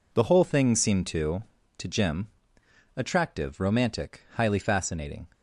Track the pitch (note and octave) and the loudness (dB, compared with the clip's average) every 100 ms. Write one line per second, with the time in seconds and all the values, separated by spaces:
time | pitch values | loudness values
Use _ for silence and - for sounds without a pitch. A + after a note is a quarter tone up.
0 | _ - A2+ F3+ - D3 C3 A2+ - G2 | _ -2 4 4 4 2 4 2 2 0
1 | E2+ E2 D2+ F#2 - _ _ - F#2+ G2 | 0 -2 -2 -4 -8 _ _ -14 -6 -2
2 | F#2+ D#2 A2 _ _ _ _ _ _ - | -2 -2 -8 _ _ _ _ _ _ -10
3 | B2 F3+ E3 - C#2 C#2 F#2+ A2+ B2 - | -2 -2 -2 -4 -6 -2 0 2 0 -2
4 | D2 - _ - A2+ G2+ - G2 - E2+ | -10 -12 _ -2 0 0 0 -2 -2 -8
5 | D2 D2+ D2+ _ | -8 -10 -14 _